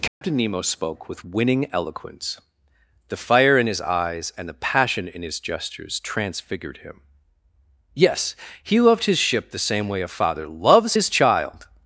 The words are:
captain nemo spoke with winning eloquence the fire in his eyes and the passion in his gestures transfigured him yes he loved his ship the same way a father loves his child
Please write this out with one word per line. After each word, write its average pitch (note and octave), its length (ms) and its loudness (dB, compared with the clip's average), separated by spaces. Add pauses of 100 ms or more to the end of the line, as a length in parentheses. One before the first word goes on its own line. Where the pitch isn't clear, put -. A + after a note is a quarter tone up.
captain - 340 -4
nemo G#2 280 0
spoke - 440 -6
with - 160 -12
winning A#2+ 480 0
eloquence - 720 -8 (680)
the G2+ 80 -6
fire C3 420 4
in A#2 80 2
his G2+ 120 -2
eyes E2+ 560 -4
and F2 140 -10
the D#2 60 -12
passion A#2+ 520 -2
in F2 140 -10
his D#2+ 180 -8
gestures - 600 -8
transfigured F#2 760 -6
him - 240 -18 (920)
yes - 420 2 (280)
he A3+ 180 4
loved A#3 220 6
his F#3 160 2
ship - 320 0
the A#2 80 -8
same G#2 280 -2
way G2+ 140 -2
a F2 60 -4
father D#2+ 400 -2
loves C3 480 4
his G#3+ 180 2
child G2+ 580 2 (180)